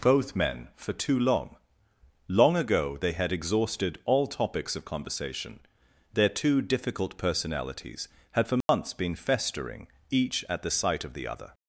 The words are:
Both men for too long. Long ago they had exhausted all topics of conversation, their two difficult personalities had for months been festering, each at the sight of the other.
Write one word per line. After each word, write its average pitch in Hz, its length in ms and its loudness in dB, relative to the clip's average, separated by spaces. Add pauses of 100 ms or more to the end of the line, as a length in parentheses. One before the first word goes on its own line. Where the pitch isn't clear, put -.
Both 135 340 4
men 64 400 -2
for - 180 -6
too 135 260 0
long. 120 380 0 (680)
Long 123 300 6
ago 90 420 2
they 90 120 0
had 85 200 -2
exhausted 92 760 0
all 135 220 2
topics - 500 -4
of 73 80 -10
conversation, 69 720 -8 (540)
their 107 160 6
two 139 320 2
difficult 107 560 -2
personalities 71 880 -4 (240)
had 113 160 2
for 127 80 0
months 127 380 0
been 87 220 -4
festering, 65 720 -4 (220)
each 131 380 0
at 85 140 -2
the - 100 -2
sight 87 320 0
of 69 80 -8
the 64 160 -8
other. 55 240 -10 (160)